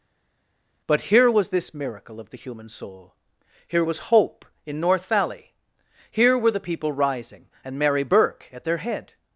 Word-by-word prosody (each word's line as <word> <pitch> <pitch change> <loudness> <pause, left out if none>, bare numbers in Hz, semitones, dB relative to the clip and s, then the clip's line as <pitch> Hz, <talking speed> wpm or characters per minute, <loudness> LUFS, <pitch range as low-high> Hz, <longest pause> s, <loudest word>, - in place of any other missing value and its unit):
But 150 -1 +2
here 240 +3 +6
was 210 -5 +2
this 180 -3 0
miracle 115 -6 -9
of 110 -1 -15
the - - -14
human 115 -3 -13
soul! 95 -4 -9 0.5
Here 170 -1 +1
was 165 +6 -3
hope 225 -2 +3 0.2
in 150 0 -7
North 180 +2 +1
Valley! 205 -2 -2 0.6
Here 250 +3 +4
were 230 -1 +3
the 200 - -3
people 165 -5 -4
rising 135 -4 -3 0.2
and 135 +1 -8
Mary 145 -1 +2
Burke 200 +10 +2
at 125 - -15
their 165 +1 0
head! 215 +9 -7
155 Hz, 165 wpm, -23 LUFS, 130-200 Hz, 0.6 s, here